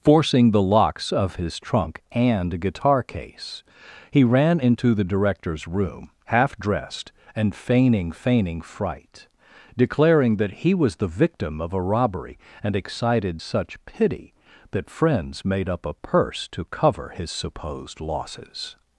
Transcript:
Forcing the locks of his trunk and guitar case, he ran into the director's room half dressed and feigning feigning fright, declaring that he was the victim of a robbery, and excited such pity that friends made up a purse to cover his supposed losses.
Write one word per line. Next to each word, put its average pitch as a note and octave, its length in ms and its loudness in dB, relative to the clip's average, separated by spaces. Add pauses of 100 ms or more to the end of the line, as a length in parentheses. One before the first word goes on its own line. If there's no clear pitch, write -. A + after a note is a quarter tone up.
Forcing D3 460 6
the G#2 140 4
locks F#2+ 500 2
of G2 220 -2
his E2+ 240 -8
trunk - 420 -4 (100)
and G2 480 0
guitar B2 440 0
case, - 580 -14 (480)
he C#3 140 6
ran C#3+ 360 4
into B2 380 2
the G2+ 80 0
director's F#2+ 640 -2
room E2+ 440 -4 (160)
half B2 300 0
dressed F#2+ 540 -4 (240)
and G#2+ 180 0
feigning A#2+ 600 2
feigning G#2+ 480 0
fright, - 680 -10 (500)
declaring C3 600 4
that G2 160 -2 (100)
he E3+ 100 4
was D#3 240 0
the G2+ 100 -2
victim E2+ 520 -2
of F2 140 -6
a F#2+ 80 0
robbery, G2+ 580 -2 (240)
and G2+ 140 -2
excited G#2 640 -2
such - 480 -6
pity - 480 -4 (340)
that - 200 -6
friends F#2 540 -2
made F#2+ 240 0
up F2+ 180 -6
a - 100 -6
purse - 540 -2
to - 160 -8
cover G2+ 500 -2
his E2+ 160 -8
supposed D2 720 -10
losses. - 720 -10 (240)